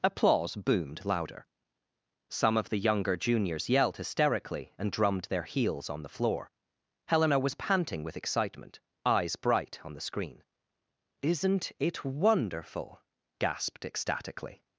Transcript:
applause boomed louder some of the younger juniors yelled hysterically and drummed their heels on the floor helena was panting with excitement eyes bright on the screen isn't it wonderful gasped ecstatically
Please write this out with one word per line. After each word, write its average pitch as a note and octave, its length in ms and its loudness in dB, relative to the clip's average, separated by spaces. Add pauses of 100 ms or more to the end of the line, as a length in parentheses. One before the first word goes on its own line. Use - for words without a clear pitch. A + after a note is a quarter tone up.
applause C3+ 520 4
boomed F2+ 500 2
louder F2+ 400 -2 (800)
some A2 300 2
of G#2+ 120 0
the A2 80 0
younger G2+ 380 2
juniors F#2+ 540 0
yelled B2 280 2
hysterically F#2+ 800 -2
and G2+ 140 -2
drummed G2+ 340 2
their F2 180 -2
heels F2 460 -2
on D2+ 120 -6
the D2 80 -10
floor G#2+ 440 -2 (560)
helena D#3 320 4
was C3 160 -2
panting D#3+ 480 -2
with D#2+ 120 -6
excitement - 640 -4 (240)
eyes G2+ 320 2
bright A2 480 0
on D2+ 100 -10
the C#2 60 -12
screen E2 440 -6 (760)
isn't F3+ 580 0
it - 260 -2
wonderful C3 960 -2 (380)
gasped - 440 -4
ecstatically - 760 -6 (160)